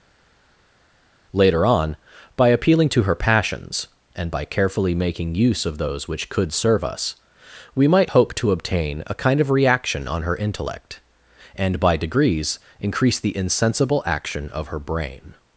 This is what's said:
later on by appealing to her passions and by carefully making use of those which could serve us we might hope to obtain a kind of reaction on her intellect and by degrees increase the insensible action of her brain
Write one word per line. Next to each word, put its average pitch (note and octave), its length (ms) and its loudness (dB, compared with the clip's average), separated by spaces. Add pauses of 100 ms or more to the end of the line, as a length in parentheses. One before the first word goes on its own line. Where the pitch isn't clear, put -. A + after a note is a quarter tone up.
(1300)
later F#2+ 320 4
on D#2+ 320 2 (400)
by A#2+ 120 4
appealing D#3 420 4
to A#2 140 2
her F#2 120 2
passions G#2 720 -2 (280)
and E2+ 160 -4
by C#2+ 120 -6
carefully F#2+ 500 0
making E2+ 420 -2
use A#2 280 2
of D#2 140 -4
those C#2+ 300 -6
which D#2+ 220 -8
could F2+ 220 -2
serve A2+ 320 0
us - 320 -6 (600)
we C3+ 100 4
might F3+ 260 4
hope B2+ 260 4
to G#2 160 0
obtain D#2+ 560 -2
a G2 80 -6
kind C#3 240 0
of C#3 100 0
reaction C3+ 580 0
on E2 160 -2
her E2+ 120 -2
intellect - 680 -6 (540)
and F#2+ 240 -2
by E2+ 180 2
degrees E2 640 0 (200)
increase A#2 400 0
the - 160 -2
insensible A2+ 680 0
action D2+ 460 -4
of D#2 160 -6
her D#2 120 -8
brain D2 560 -8 (200)